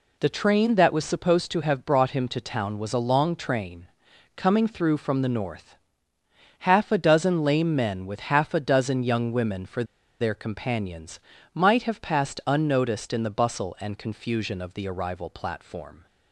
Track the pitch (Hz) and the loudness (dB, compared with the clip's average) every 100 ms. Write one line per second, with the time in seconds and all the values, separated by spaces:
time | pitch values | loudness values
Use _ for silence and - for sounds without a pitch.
0 | _ _ 147 - 208 208 226 208 170 160 | _ _ -2 0 2 4 4 6 6 4
1 | - 175 180 175 - 175 151 135 143 135 | -2 -2 2 2 2 -4 0 -2 2 2
2 | 131 139 127 127 - 117 101 104 107 123 | 2 0 -4 -6 -6 -4 -4 -4 -4 -2
3 | 120 131 160 170 - 120 92 87 87 _ | 2 2 2 -2 -4 -4 -4 -14 -20 _
4 | _ _ _ - 185 214 226 - 165 151 | _ _ _ -2 2 2 0 0 0 0
5 | - 135 131 120 95 78 _ _ _ _ | -2 -2 0 -2 -4 -10 _ _ _ _
6 | _ _ _ _ _ _ - 190 - 208 | _ _ _ _ _ _ 4 4 4 2
7 | 156 160 185 170 147 151 165 147 110 95 | 6 6 4 2 2 2 2 0 0 -2
8 | 92 101 - 147 156 165 139 135 131 131 | -8 -10 0 0 2 -2 2 2 2 -2
9 | 123 120 117 120 113 95 95 - 117 _ | 0 0 0 0 -2 -4 -6 -6 -8 _
10 | _ _ 113 104 113 101 123 117 95 85 | _ _ -4 -2 -6 -6 -4 -4 -4 -8
11 | 80 - _ - _ 156 185 240 233 214 | -14 -20 _ -20 _ 2 4 4 0 -8
12 | - 151 139 - - 143 156 131 127 104 | -2 0 0 -4 0 0 2 2 0 -4
13 | - 117 113 104 120 - 95 - 104 101 | -4 -4 -4 0 -2 -2 -8 -6 -10 -8
14 | 113 104 - 113 101 95 90 - 98 92 | -8 -8 -4 -4 -4 -6 -8 -8 -8 -6
15 | 90 90 87 - 92 80 - 90 71 76 | -6 -6 -10 -8 -8 -8 -10 -14 -14 -20
16 | _ _ _ | _ _ _